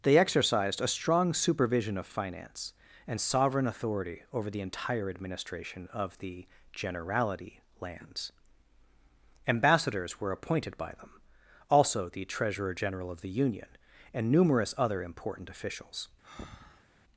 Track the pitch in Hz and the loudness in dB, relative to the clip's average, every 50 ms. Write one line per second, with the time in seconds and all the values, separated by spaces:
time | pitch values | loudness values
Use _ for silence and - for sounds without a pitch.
0 | - 143 139 160 185 180 - 156 - - 120 107 98 101 - - 127 127 - - | 6 6 6 6 6 6 2 2 2 4 2 2 2 0 -2 -2 -2 -2 -2 -2
1 | - - 165 175 180 175 160 - - - 160 156 131 113 123 123 101 110 101 92 | 0 2 2 4 2 2 0 0 2 0 2 2 2 2 2 0 0 0 -4 -4
2 | 87 - - 110 98 95 87 85 - - _ - - - _ _ - - - - | -6 -6 -6 -6 -6 -4 -6 -10 -12 -14 _ -12 -12 -12 _ _ -20 -20 -20 -18
3 | - - 120 104 - - - 131 135 139 131 139 135 120 107 - - 113 104 98 | -8 -6 -4 -2 0 2 4 4 4 4 4 2 0 0 -2 -2 -2 -2 0 0
4 | 92 87 85 - - _ - 123 104 107 98 104 95 92 - - - - 123 113 | -2 -4 -8 -12 -14 _ -4 -4 -4 -2 -4 -4 -6 -6 -6 -6 -4 -2 -2 -2
5 | 101 95 90 92 95 92 92 - - - 92 85 82 - - 92 87 - - 113 | -2 -4 -4 -6 -6 -6 -6 -8 -6 -8 -8 -8 -8 -10 -12 -12 -12 -10 -6 -4
6 | 101 92 - - 98 92 90 90 90 - - - - - - - - 95 90 87 | -4 -6 -6 -10 -10 -10 -10 -10 -16 -18 -20 -20 -20 -16 -10 -6 -6 -4 -4 -4
7 | 82 90 101 120 120 104 95 82 87 - - - _ _ _ - 92 90 85 - | -4 0 2 2 2 2 0 -4 -8 -14 -16 -20 _ _ _ -12 -10 -10 -10 -12
8 | - - 98 - - - _ - _ - - _ _ _ _ - - _ _ - | -16 -14 -12 -12 -12 -12 _ -20 _ -20 -20 _ _ _ _ -20 -20 _ _ -20
9 | _ - _ _ _ - - - - - 120 117 123 147 165 156 - 139 107 95 | _ -20 _ _ _ -20 -20 -6 -2 0 2 4 6 6 6 6 4 0 -2 -2
10 | 90 87 - - 107 98 95 - - - 165 151 - - - - 82 - - - | -4 -6 -8 -4 -4 -4 -4 -4 -2 -2 0 0 0 -4 -8 -8 -8 -8 -8 -14
11 | - - - - - - - _ _ - - - - _ 143 143 143 - - 110 | -18 -20 -20 -20 -20 -20 -20 _ _ -20 -20 -20 2 _ 8 8 8 6 2 0
12 | 92 87 - 98 95 - - - 120 107 95 101 101 95 90 - 110 98 95 92 | -2 -4 -6 -8 -8 -6 -2 -2 0 0 0 -2 -2 -4 -2 -2 -2 -2 -2 -4
13 | 92 90 87 82 - 95 92 120 139 131 101 92 - - - - _ _ - - | -6 -6 -8 -8 -8 -4 0 2 2 2 2 -2 -10 -16 -20 -20 _ _ -20 -20
14 | - - - 127 113 113 135 170 185 165 139 117 107 - - - 131 113 104 92 | -20 -8 -4 -2 2 6 6 6 8 8 6 4 2 0 0 0 0 0 0 -2
15 | 87 87 85 - - 107 92 98 92 - 92 - - 101 - - - - - - | -4 -6 -10 -6 -6 -6 -6 -6 -12 -14 -12 -8 -8 -8 -8 -8 -12 -12 -12 -12
16 | - - - _ _ - - - - - - - - - - - _ _ _ _ | -12 -12 -16 _ _ -20 -16 -16 -16 -16 -16 -20 -20 -20 -20 -20 _ _ _ _
17 | _ _ _ | _ _ _